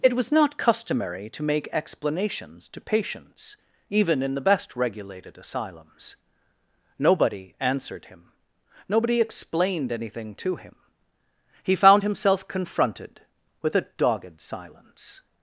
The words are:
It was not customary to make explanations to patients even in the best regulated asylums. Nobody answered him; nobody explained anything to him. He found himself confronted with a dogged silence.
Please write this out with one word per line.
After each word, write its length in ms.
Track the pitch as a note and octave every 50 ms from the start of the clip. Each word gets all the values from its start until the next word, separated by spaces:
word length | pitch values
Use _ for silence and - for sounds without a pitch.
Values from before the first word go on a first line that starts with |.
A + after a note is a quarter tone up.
| -
It 120 | B3+ B3
was 160 | B3 A3+ -
not 260 | D4 D#4 D4+ C#4 -
customary 720 | - - A#3+ G#3+ - - - D#3 A#2+ G2+ F2+ F2 F#2 G#2 A2
to 140 | - - D3+
make 260 | D3+ D3 D3+ - -
explanations 960 | - D3+ D3+ - - _ - D3 D3+ F3 G#3 G#3 - - F#2 D2+ E2 F2 - -
to 120 | - -
patients 760 | _ - G#3+ A3+ G3 - - F2+ C#2+ C#2+ _ - - - - _ _ _ _ _ _ _
even 320 | G3+ G#3+ G3+ E3 D#3 C3 C3+
in 120 | C3+ C3+
the 60 | C#3
best 340 | C3 F#3+ G3+ - - - -
regulated 640 | B2 B2 A#2+ G2+ G#2+ G2 G2 F#2+ F#2 - F2+ -
asylums. 800 | F2+ F#2+ - - B2+ A2+ G2 F2 E2 D#2+ _ _ - - - - _ _ _ _ _ _ _ _ _ _ _ _ _ _ _ _
Nobody 580 | - C3+ D#3+ F#3+ D#3 C3+ A2+ A2 G2 F#2+ - _ _
answered 460 | C3+ B2+ C3+ C3+ - - G2+ F2 -
him; 260 | - F#2 F2 F2 _ _ _ _ _ _ _ _ _ _ - - -
nobody 320 | G3 A3+ A3 A#3 A#3+ A#3
explained 680 | A3 A3+ - - - _ - E3 F3+ G3 F#3+ E3 C#3 A2+
anything 420 | A#2 A2+ A2+ G#2+ - A#2 A2 A2 G2+
to 200 | - - F#3 F3+
him. 200 | A#2+ - F#2 - _ _ _ _ _ _ _ _ _ _ _ _ _ _ _ _ _
He 140 | _ - F#3+
found 280 | F3+ - G3 G3 G#3
himself 460 | G3+ G#3 G3+ - - G3+ F#3+ F#3 -
confronted 760 | - - F#3 F3+ - - - C#3 A#2 G#2 - F#2+ - _ - _ _ _ _ _ _ _ _
with 140 | - D#3 D#3
a 120 | F#3+ - _ _
dogged 420 | - D3 B2+ A2+ G2+ F#2 F#2 D#2+ D#2+
silence. 840 | - - - F#2 F2 E2+ - - _ _ _ - - - - - _ _ _ _